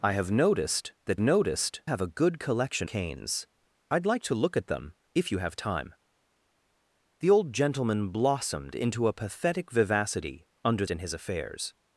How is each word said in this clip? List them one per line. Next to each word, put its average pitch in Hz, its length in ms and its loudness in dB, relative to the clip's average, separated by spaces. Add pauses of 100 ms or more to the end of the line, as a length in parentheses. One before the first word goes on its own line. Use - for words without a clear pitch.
"I 104 100 2
have 95 180 0
noticed 127 640 2 (120)
that 98 160 -2
noticed 131 640 0
have 120 160 -4
a 92 80 0
good 165 320 0
collection 123 480 -2
canes. 80 640 -6 (440)
I'd 170 140 0
like 220 200 0
to - 100 -2
look 123 220 0
at 104 100 -2
them, 69 280 -4 (200)
if 180 180 0
you 98 60 0
have 90 180 -4
time." 87 380 -4 (1300)
The 170 100 4
old 202 220 6
gentleman 117 580 2
blossomed 104 640 0
into 117 320 0
a 107 80 2
pathetic 170 560 -4
vivacity 101 760 0 (180)
under 110 260 2
in 85 100 -2
his 85 140 -8
affairs. 82 600 -8 (240)